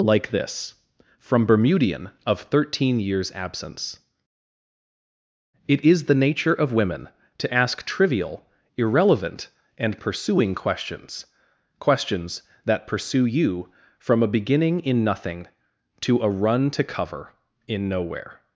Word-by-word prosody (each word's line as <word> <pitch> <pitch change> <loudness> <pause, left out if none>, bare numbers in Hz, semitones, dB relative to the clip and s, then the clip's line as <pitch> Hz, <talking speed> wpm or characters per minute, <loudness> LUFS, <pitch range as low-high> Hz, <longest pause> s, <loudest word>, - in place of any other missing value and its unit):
Like 105 -2 +3
this, - - -4 0.4
from 120 -2 +2
Bermudian 115 - +3 0.2
of - - 0
thirteen 140 -4 +1
years' 95 -2 -2
absence: 90 -3 -8 1.7
"It 140 +1 +2
is 165 -1 +6
the 145 - +5
nature 150 +5 +3
of 150 -6 0
women 105 -6 -1 0.3
to - - -3
ask 125 0 +2
trivial, 190 0 -1 0.3
irrelevant, 115 -3 +2 0.3
and - - -2
pursuing 95 - 0
questions - - -6 0.5
questions 85 -1 0 0.2
that - - 0
pursue 130 -2 0
you 115 - -1 0.3
from 115 -1 +3
a - - +3
beginning 140 +11 +1
in 130 -7 +1
nothing 95 -4 -3 0.5
to 125 - +2
a 110 -3 0
run 110 +8 +1
to - - 0
cover - - -8 0.3
in 100 -4 -3
nowhere." 90 -3 -6
115 Hz, 120 wpm, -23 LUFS, 100-140 Hz, 1.7 s, is